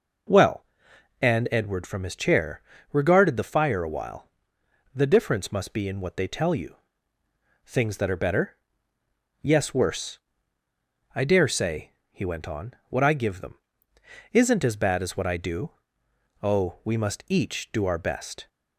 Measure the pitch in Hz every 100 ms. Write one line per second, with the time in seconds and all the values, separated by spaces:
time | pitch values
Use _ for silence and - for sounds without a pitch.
0 | _ _ - 196 131 - _ _ _ -
1 | _ _ 127 117 120 117 104 95 - 101
2 | 92 - - 143 78 - _ - _ 147
3 | 143 185 190 110 - 151 156 95 82 71
4 | 55 50 _ _ _ _ _ _ _ 127
5 | 139 208 - 113 - 101 - 107 98 98
6 | 90 - 95 - 160 143 71 - _ _
7 | _ _ _ _ _ _ _ - 110 98
8 | 92 92 92 104 196 _ _ _ _ _
9 | _ _ _ _ 135 151 - 131 92 -
10 | - - _ _ _ _ _ _ _ _
11 | _ - 139 185 131 - 92 76 - _
12 | _ _ 92 82 85 76 107 - _ 127
13 | 139 151 110 90 - - _ _ _ _
14 | _ - - 226 247 226 127 104 101 90
15 | 90 - 90 87 87 85 139 _ _ _
16 | _ _ _ _ 104 104 87 - - 113
17 | 107 - - 190 110 - - 113 95 85
18 | 90 71 - - - _ _